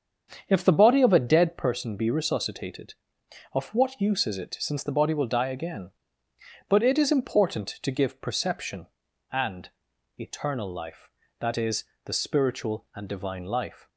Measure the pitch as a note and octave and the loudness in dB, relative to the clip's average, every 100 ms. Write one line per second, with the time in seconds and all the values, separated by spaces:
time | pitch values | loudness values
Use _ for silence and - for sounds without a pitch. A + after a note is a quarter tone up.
0 | _ _ _ - _ F#3 - D#3 A3 C#4 | _ _ _ -20 _ 4 4 8 8 8
1 | B3 F3 A#2+ D#3 E3+ - C3 A#2 A#2 G2+ | 6 4 6 4 4 0 -2 -2 -6 -2
2 | A2 D3 - B2+ - - F#2 - - - | 0 0 -2 -4 -4 -8 -10 -10 -18 -20
3 | _ _ _ - - C3+ - A3 C4 - | _ _ _ -20 -6 -6 -2 0 0 0
4 | G3+ G3+ B2 F#2+ - - - D3 - C#3 | -2 0 -2 -4 -8 -8 -6 -4 -2 0
5 | D3+ D3+ B2 A#2+ C3 C3 E3 C#3+ F#2 _ | 0 0 -2 -2 -2 -4 -8 -8 -12 _
6 | _ _ _ _ - - _ G3+ A#3+ C4+ | _ _ _ _ -20 -20 _ 4 4 2
7 | C#4+ C#4+ - - G3 A2 G2 - - C3 | 2 2 2 2 2 -2 -8 -6 -4 0
8 | C3+ - - - F#3 - - F#2+ E2+ _ | 0 -2 -6 -4 -4 -4 -8 -10 -14 _
9 | _ _ _ C3 A#2+ F2+ - _ _ _ | _ _ _ -4 -4 -6 -16 _ _ _
10 | _ - A2+ - D3 C3+ G2 F2+ E2 - | _ -12 -12 -6 -4 -4 -4 -6 -10 -14
11 | _ _ _ _ A#2+ A#2+ A2+ A2 - _ | _ _ _ _ -4 -2 -2 -4 -8 _
12 | - - - D3 C3+ - A2+ G#2+ _ G#2+ | -8 -8 -2 0 0 -2 -6 -6 _ -14
13 | G2+ G2 F#2+ F#2 F2+ A#2+ F2+ - _ | -8 -6 -6 -6 -6 -6 -6 -12 _